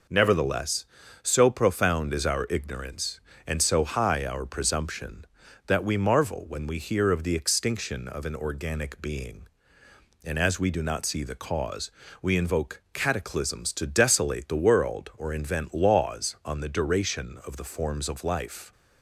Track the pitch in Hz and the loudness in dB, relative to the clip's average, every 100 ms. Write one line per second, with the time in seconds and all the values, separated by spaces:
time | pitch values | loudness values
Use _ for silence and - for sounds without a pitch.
0 | _ 92 107 90 67 65 - - - - | _ 4 6 4 2 -2 -4 -6 -8 -20
1 | - - - - 123 - 110 - 95 82 | -20 -8 0 6 6 6 2 4 2 2
2 | 73 71 78 69 65 85 71 64 65 - | 0 0 0 -2 -2 -2 -4 -8 -10 -8
3 | - - _ - - 80 - 85 76 120 | -8 -8 _ -16 -4 0 4 4 2 2
4 | 110 76 67 65 65 - 67 76 80 - | 2 2 -2 -6 -6 -2 0 0 -2 -8
5 | - - - _ - - - 98 98 104 | -10 -14 -20 _ -20 -20 0 0 2 2
6 | 98 127 135 87 - 76 76 82 - 104 | 4 4 4 -4 -8 -6 -4 -6 -2 2
7 | 101 85 85 80 - - 117 117 - 67 | 4 4 2 0 0 0 0 -2 -6 -8
8 | 64 76 76 73 76 71 80 80 73 - | -8 -8 -6 -4 -6 -4 -4 -4 -6 -8
9 | 73 71 62 52 - _ _ _ - - | -6 -6 -8 -14 -20 _ _ _ -20 -20
10 | _ _ 80 76 90 95 92 85 80 78 | _ _ -6 0 0 2 0 0 -2 -2
11 | - 80 64 - - 80 60 50 - _ | -4 -4 -6 -10 -4 -4 -4 -6 -10 _
12 | - - 92 92 87 87 73 - _ - | -20 -6 0 2 2 0 0 -10 _ -2
13 | 139 117 - 80 69 55 - - 71 76 | 0 0 -2 -4 -2 -4 -8 -6 0 4
14 | 123 - 73 62 - 78 92 110 64 52 | 4 4 2 -2 -2 2 6 6 4 -4
15 | - - 78 78 73 82 73 80 98 101 | -12 -10 -6 -4 -2 -4 -4 2 4 4
16 | 62 58 - - - 73 73 78 78 92 | 2 -4 -8 -6 -6 -6 -4 -2 0 0
17 | 104 - 62 67 - 71 71 - 78 73 | 0 -4 -8 -12 -12 -12 -10 -4 -4 -2
18 | 71 71 82 85 60 - - _ _ _ | -4 -4 -2 -2 -4 -12 -18 _ _ _